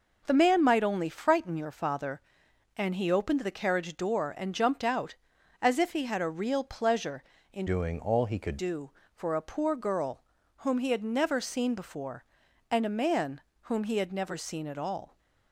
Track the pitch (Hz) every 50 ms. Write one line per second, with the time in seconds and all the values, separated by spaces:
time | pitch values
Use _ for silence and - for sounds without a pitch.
0 | _ _ _ _ _ - 277 277 330 359 370 370 311 254 233 226 214 208 202 190
1 | 165 160 - - - 302 320 330 - 185 165 156 151 156 - - 170 151 143 143
2 | 147 139 135 - _ _ _ _ _ _ _ _ _ _ _ - 202 190 185 190
3 | 196 170 180 196 202 - 294 277 226 196 - - - 196 180 180 170 170 165 -
4 | 180 196 233 208 156 147 - - 190 190 180 - 226 247 269 - - 226 254 226
5 | 139 - - _ _ _ _ _ _ _ _ _ - 247 247 285 349 349 - 320
6 | 269 240 220 185 175 160 160 165 202 233 269 277 262 _ - - 226 226 233 220
7 | - 156 139 135 _ _ _ _ _ _ - 196 190 - 92 90 85 82 85 82
8 | 78 104 113 120 123 104 113 95 - 90 73 71 180 180 170 151 143 135 _ _
9 | _ _ _ - - 165 160 156 156 - - - 302 311 311 254 214 208 196 175
10 | 147 135 120 - _ _ _ _ _ _ _ _ - 269 254 254 247 269 240 220
11 | 214 220 226 262 311 320 285 247 - - - 247 240 247 240 202 180 - - 151
12 | 139 135 127 123 _ _ _ _ _ _ _ _ _ _ 233 226 226 208 208 220
13 | 254 330 339 220 156 139 135 143 _ _ _ _ _ - 240 214 214 208 226 208
14 | 190 180 190 190 190 185 180 156 - - - 160 156 151 139 143 147 185 196 160
15 | - - _ _ _ _ _ _ _ _